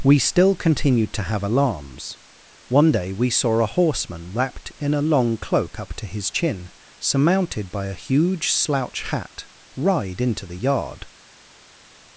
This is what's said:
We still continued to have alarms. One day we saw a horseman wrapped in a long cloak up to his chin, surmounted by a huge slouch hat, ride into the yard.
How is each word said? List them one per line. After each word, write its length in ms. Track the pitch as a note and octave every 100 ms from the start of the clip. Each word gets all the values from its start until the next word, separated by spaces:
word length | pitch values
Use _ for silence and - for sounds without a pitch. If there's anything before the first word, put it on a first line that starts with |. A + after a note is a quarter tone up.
We 140 | C3+ C#3+
still 380 | - - F#3+
continued 580 | F#3+ E3 D3+ C#3+ B2 G#2+
to 80 | -
have 200 | E2+ G#2+
alarms. 720 | G2+ B2 C#3 E2 C#2 C2 - - - - - - -
One 240 | B2+ D#3+
day 220 | A2+ F2+
we 160 | G2 B2+
saw 320 | - A#2+ A2+
a 60 | A2
horseman 680 | - E3+ C3+ - E2 E2+
wrapped 380 | G#2+ C3 - - -
in 160 | C#3+
a 60 | D3
long 360 | D3+ D3 A#2+ A2+
cloak 420 | - D#3+ F2 -
up 140 | G#2
to 120 | - G2
his 240 | G#2 -
chin, 400 | - E3 G2 F2 - - -
surmounted 720 | - C#3 D3+ F#3+ F3+ - F#2
by 160 | G2+
a 160 | G2 F#2+
huge 480 | - C3+ F3 F3+ -
slouch 540 | - - C#3 B2+ - -
hat, 340 | C3 - - - - -
ride 440 | - E3+ F3 G2 F2+
into 280 | B2 A2 E2+
the 100 | F2+
yard. 520 | B2 C3 C#2 D2+ - - - - - - - - - - -